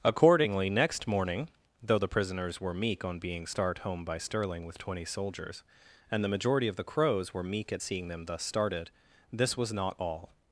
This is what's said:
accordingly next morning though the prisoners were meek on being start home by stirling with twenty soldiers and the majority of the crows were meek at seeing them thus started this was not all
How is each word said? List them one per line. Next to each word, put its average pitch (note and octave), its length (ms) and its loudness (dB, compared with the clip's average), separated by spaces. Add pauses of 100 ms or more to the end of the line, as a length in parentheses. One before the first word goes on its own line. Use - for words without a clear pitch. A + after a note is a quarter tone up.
accordingly A2+ 680 6
next - 360 2
morning G2 420 0 (340)
though A2 160 4
the G2 80 2
prisoners F#2 520 -2
were F#2 140 -4
meek G2+ 320 -2
on F2 140 -4
being E2+ 260 -6
start F2+ 340 -2
home F2 240 -4
by E2 140 -4
stirling F2+ 480 -4
with E2+ 140 -12
twenty F2+ 260 -6
soldiers - 580 -8 (460)
and G#2+ 140 0
the G#2 40 2
majority A#2+ 400 2
of G2 80 -2
the F#2+ 80 -6
crows A#2 520 2
were F2+ 80 -2
meek G2+ 280 -4
at F#2+ 120 -4
seeing F#2 260 -4
them E2 200 -8
thus E2+ 180 -6
started F#2+ 480 -2 (400)
this B2 240 0
was A#2 160 -2
not G2 260 -2
all E2 320 -6 (220)